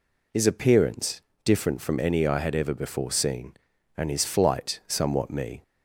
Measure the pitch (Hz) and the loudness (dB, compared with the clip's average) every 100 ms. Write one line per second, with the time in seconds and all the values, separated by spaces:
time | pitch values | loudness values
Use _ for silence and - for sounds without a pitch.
0 | _ _ _ 113 110 95 127 117 69 57 | _ _ _ 0 0 2 4 6 4 -2
1 | - - _ _ - 104 - 65 - 73 | -8 -10 _ _ 2 2 2 -4 -4 -2
2 | 82 85 76 71 82 78 73 67 69 - | 0 2 2 0 -2 -2 -2 -4 -6 -6
3 | 64 - 73 64 64 _ _ _ _ - | -4 -2 -2 -4 -10 _ _ _ _ -6
4 | 80 71 - - 87 65 - - _ - | -4 -2 -2 2 2 2 -6 -10 _ -2
5 | 73 69 - 71 60 65 _ _ | 0 0 -2 -6 -6 -10 _ _